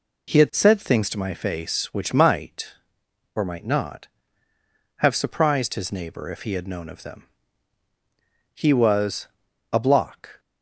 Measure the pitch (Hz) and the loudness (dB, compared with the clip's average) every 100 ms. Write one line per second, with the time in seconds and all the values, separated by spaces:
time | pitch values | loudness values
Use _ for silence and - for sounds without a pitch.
0 | _ _ - 151 151 - 208 214 - 117 | _ _ 2 4 4 4 4 4 2 0
1 | 107 104 95 87 104 82 82 - - 107 | 0 -4 -6 -4 -4 -4 -6 -8 -6 -6
2 | - 127 160 82 73 - - _ _ _ | -2 2 4 2 -6 -16 -16 _ _ _
3 | _ _ _ - 92 87 101 143 80 - | _ _ _ -6 -4 -6 -4 -4 -4 -12
4 | - _ _ _ _ _ _ _ _ _ | -20 _ _ _ _ _ _ _ _ _
5 | 143 - 127 - 156 143 120 - 95 95 | 0 0 -8 0 0 0 -4 -6 -6 -8
6 | 85 82 78 90 117 95 92 90 80 82 | -8 -10 -10 -8 -6 -6 -6 -10 -10 -14
7 | 80 - _ _ _ _ _ _ _ _ | -16 -16 _ _ _ _ _ _ _ _
8 | _ _ _ _ _ - 151 131 113 104 | _ _ _ _ _ -2 2 4 4 4
9 | 104 - - _ _ _ _ 117 127 139 | -2 -6 -14 _ _ _ _ -2 4 2
10 | 82 - - - _ _ | 2 -14 -20 -20 _ _